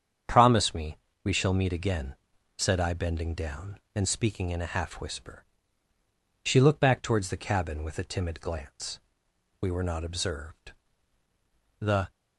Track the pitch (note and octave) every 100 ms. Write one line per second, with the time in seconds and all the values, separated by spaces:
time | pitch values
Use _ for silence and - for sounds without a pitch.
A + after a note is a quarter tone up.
0 | _ _ - A#2+ B2 A2 - E2 D#2 -
1 | _ _ G2+ F#2 G2 F#2+ F#2 F2 G2 E2+
2 | C#2 - _ _ _ - - F2+ F2 F2
3 | E2+ E2 E2 E2 D#2+ D2 G2 G2 _ A2
4 | F#2+ - A2+ - F2+ F2 E2+ F#2+ E2 -
5 | - - - - _ _ _ _ _ _
6 | _ _ _ _ - C3 C#3 D3 C#3 B2
7 | - A2 F#2 F#2 - G2+ E2 D2+ D#2 -
8 | F2+ - F2 D#2+ - D#2+ C#2+ _ - -
9 | _ _ _ _ _ _ G2 F2+ F2+ E2
10 | E2 F2 G2 E2+ D#2+ - - - _ _
11 | _ _ _ _ _ _ _ _ G#2 G2+
12 | F#2 _ _